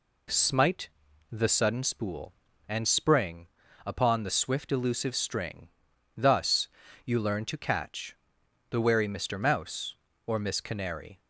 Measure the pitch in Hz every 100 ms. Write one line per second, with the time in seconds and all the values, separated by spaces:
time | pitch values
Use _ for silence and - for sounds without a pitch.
0 | _ _ - - - 131 151 - - _
1 | _ _ _ 110 110 - 107 117 127 -
2 | 104 78 82 _ _ _ - 110 113 -
3 | - 147 92 85 85 _ _ - - -
4 | 123 117 101 - - 139 - 135 123 120
5 | 135 - - 107 85 - 87 _ _ _
6 | _ - 135 110 - - - - - -
7 | - 117 104 104 110 151 - 95 - -
8 | - - _ _ _ _ _ 120 117 113
9 | 104 101 - 98 131 117 80 - - -
10 | _ _ - 110 101 - - 104 92 80
11 | 78 -